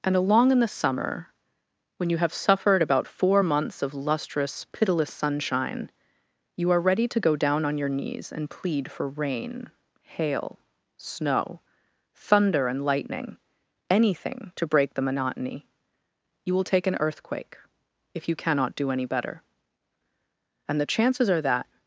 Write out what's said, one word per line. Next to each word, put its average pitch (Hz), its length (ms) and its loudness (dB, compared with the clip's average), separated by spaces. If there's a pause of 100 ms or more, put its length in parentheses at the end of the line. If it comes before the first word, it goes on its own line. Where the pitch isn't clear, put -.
And 185 120 2
along 208 360 4
in 254 80 4
the 233 80 4
Summer, - 600 -4 (680)
when 175 120 0
you 165 80 2
have 165 160 0
suffered 196 480 2
about 147 260 2
four 196 380 2
months 151 400 0
of 143 120 -4
lustrous, 147 800 -4
pitiless 170 400 0
sunshine, 147 800 -4 (680)
you 175 140 0
are 175 100 4
ready 190 280 2
to 233 120 0
go 156 160 4
down 147 300 0
on 147 120 -2
your 139 120 -2
knees - 420 -6
and 151 180 -6
plead 143 420 -4
for 143 160 -4
rain, 135 640 -6 (340)
hail, - 560 -4 (360)
snow, - 680 -2 (520)
thunder 190 540 4
and 135 180 -4
lightning, - 520 -4 (520)
anything 202 680 0
to 165 100 -2
break 147 280 2
the - 80 -2
monotony, 135 640 -4 (800)
you 180 100 -2
will 185 100 0
take 185 220 0
an 185 100 0
earthquake, - 640 -4 (560)
if - 140 -6
you 170 60 0
cannot 143 400 0
do 139 160 -2
any 131 160 -2
better. 123 360 -2 (1300)
And 147 120 0
the 147 60 0
chances 226 440 2
are 165 120 2
that 127 260 0 (200)